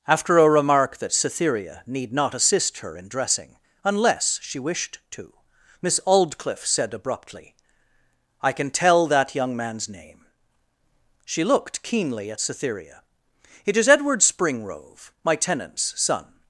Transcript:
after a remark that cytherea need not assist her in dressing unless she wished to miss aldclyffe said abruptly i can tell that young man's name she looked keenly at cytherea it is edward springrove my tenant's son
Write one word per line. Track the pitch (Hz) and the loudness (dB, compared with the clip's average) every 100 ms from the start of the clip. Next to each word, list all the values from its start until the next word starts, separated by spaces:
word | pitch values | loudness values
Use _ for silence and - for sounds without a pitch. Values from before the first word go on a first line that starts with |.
| - | 2
after | 156 - 170 | 0 4 6
a | 156 | 6
remark | 151 143 143 135 - | 6 4 2 2 -4
that | 107 | -4
cytherea | - 135 - 170 113 87 80 | -2 -2 -2 -2 -2 -6 -16
need | - 131 120 | -10 -8 -4
not | 135 135 | -2 -2
assist | 127 - 190 - - | 0 2 2 -2 -8
her | 98 | -12
in | 82 95 | -12 -10
dressing | 123 127 - 69 _ _ _ | -6 -2 -4 -4 _ _ _
unless | 196 202 226 - - - | -2 2 2 2 -4 -4
she | - 143 | -8 -8
wished | 135 175 - - _ | -6 -6 -8 -12 _
to | - 87 _ _ _ _ _ | -18 -18 _ _ _ _ _
miss | 180 - - | -2 -2 4
aldclyffe | 190 170 - 143 104 | 4 4 -2 -8 -6
said | - - 113 | -4 -2 -2
abruptly | 113 131 120 - 90 78 _ _ _ _ _ _ _ _ _ | -6 -8 -8 -10 -20 -20 _ _ _ _ _ _ _ _ _
i | 135 | -4
can | 131 139 | -2 -4
tell | - 180 170 160 | 2 6 6 6
that | 143 131 | 2 2
young | 143 127 120 | -2 -4 -4
man's | 117 110 107 | -6 -8 -12
name | 95 78 85 _ _ _ _ _ _ _ _ _ _ | -14 -20 -20 _ _ _ _ _ _ _ _ _ _
she | - - | -8 -2
looked | 180 285 - - | 2 2 0 -12
keenly | - 233 160 113 101 | -4 -2 -2 -4 -8
at | 107 | -6
cytherea | - 127 135 101 76 69 _ _ _ _ _ - - | -8 -4 -6 -6 -10 -20 _ _ _ _ _ -6 0
it | 208 | 2
is | 226 | 6
edward | 285 285 247 | 6 4 2
springrove | - - 170 123 101 76 - - - _ | 2 2 -2 -2 -8 -12 -14 -20 -20 _
my | 165 156 | -2 0
tenant's | - 151 85 - - - | 0 -2 -4 -6 -6 -2
son | - 113 76 _ | -2 -2 -4 _